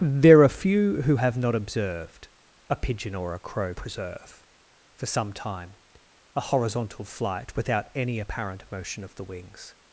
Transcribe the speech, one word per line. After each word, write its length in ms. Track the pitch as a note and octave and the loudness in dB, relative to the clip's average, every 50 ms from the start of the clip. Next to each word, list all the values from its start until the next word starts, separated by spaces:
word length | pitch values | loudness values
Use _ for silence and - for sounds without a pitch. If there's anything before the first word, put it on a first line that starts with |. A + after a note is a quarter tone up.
| F#3+ | 0
There 380 | D3 C3+ C#3 C3+ D#3+ D#3+ D3+ | 0 2 8 10 12 12 12
are 80 | D3 B2+ | 10 8
few 540 | - - - F#3+ G3 G#3 G#3 G3+ G3 - B2+ | 6 2 0 2 2 4 2 2 0 0 2
who 140 | D3 D3 | 2 2
have 200 | A#2 B2+ B2+ A#2 | 2 2 0 0
not 160 | B2+ B2 A#2+ A#2 | 0 -2 0 0
observed 760 | A2 G#2 - - A#2 G#2 F#2+ F2 E2+ D#2+ - - - - - _ _ _ _ _ _ _ _ | -2 -4 -4 -4 -4 -2 -2 -4 -8 -10 -12 -16 -20 -20 -20 _ _ _ _ _ _ _ _
a 40 | C#3+ | -4
pigeon 380 | - - - A#2+ G#2+ - G#2+ G2 | -4 -2 -4 -4 -6 -6 -8 -6
or 220 | F#2 F2+ F2 E2+ | -6 -6 -6 -6
a 40 | F2+ | -8
crow 360 | - - - A2+ G2 F#2 | -10 -8 -6 -4 -4 -4
preserve, 720 | F2+ - - G#2+ - - F#2+ F2+ F2 - - - - - - _ _ _ _ _ _ _ _ _ _ | -6 -8 -10 -10 -10 -10 -10 -10 -10 -14 -16 -20 -20 -20 -20 _ _ _ _ _ _ _ _ _ _
for 120 | - - | -12 -10
some 260 | - - B2+ A2 G#2 | -4 -4 -4 -4 -4
time, 400 | G2 - - A2 G2 F2+ F2 F2+ G2 - _ _ _ - _ _ _ _ _ _ _ | -8 -10 -10 -8 -8 -10 -12 -16 -18 -20 _ _ _ -20 _ _ _ _ _ _ _
a 40 | C#3 | -8
horizontal 640 | - - - C3 A#2 A2+ G#2 A#2+ A#2 G2+ - - | -4 -2 -2 0 0 0 -2 -4 -6 -6 -10 -14
flight 540 | G#2+ - - - A#2 G2+ F#2 G#2 A#2+ - - | -16 -16 -8 -6 -4 -4 -4 -6 -8 -8 -6
without 320 | - A2 - A#2 G#2 - - - | -6 -4 -2 -2 -2 -4 -6 -6
any 240 | C#3 B2+ B2 A#2+ A2 | -6 -4 -4 -4 -6
apparent 420 | G2+ - - - A2 G2 F#2+ F#2+ - - | -6 -6 -8 -8 -6 -8 -8 -12 -12 -12
motion 320 | G#2 F#2+ F#2 - - A2 | -12 -10 -10 -10 -10 -10
of 140 | G2 F#2 - | -12 -14 -12
the 80 | - F#2+ | -14 -12
wings. 500 | F#2 F#2+ F2+ F#2 F#2 G2+ - - - - _ _ _ | -12 -12 -14 -14 -16 -20 -20 -20 -20 -20 _ _ _